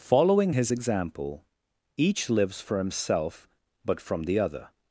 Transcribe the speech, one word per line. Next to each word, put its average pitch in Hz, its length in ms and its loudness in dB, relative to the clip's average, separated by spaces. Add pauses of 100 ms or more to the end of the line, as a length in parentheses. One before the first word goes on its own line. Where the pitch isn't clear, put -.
Following 185 520 4
His 123 200 0
example, 92 720 -4 (540)
each 185 320 0
lives 104 320 0
for - 160 -4
Himself 92 720 -4 (340)
but 95 160 -2
from 85 240 -6
the 92 160 0
other. 73 300 -4 (220)